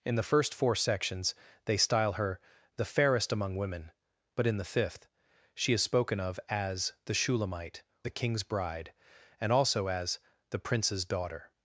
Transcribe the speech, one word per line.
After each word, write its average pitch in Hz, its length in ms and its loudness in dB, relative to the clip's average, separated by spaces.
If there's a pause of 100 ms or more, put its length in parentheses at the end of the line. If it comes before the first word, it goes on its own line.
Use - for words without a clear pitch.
In 120 100 0
the 110 80 2
first 151 300 2
four 120 220 2
sections 95 600 -2 (300)
they 107 120 2
style 110 360 2
her 98 260 -2 (380)
"the 110 80 0
fairest 135 460 2
among 98 240 -2
women," 92 360 -4 (440)
but 117 120 2
in 110 100 2
the 95 80 -2
fifth - 420 -2 (460)
she - 200 0
is 110 80 2
spoken 117 380 2
of 92 200 -4 (100)
as 98 440 -2 (120)
"the 110 80 -2
Shulamite," 95 720 -2 (180)
the 117 80 -6
King's 113 320 -2
bride, 85 500 -4 (480)
and 110 120 2
also 123 340 4
as 92 320 -2 (320)
the 107 80 -4
"Prince's 104 460 -2
daughter." 87 460 -6 (140)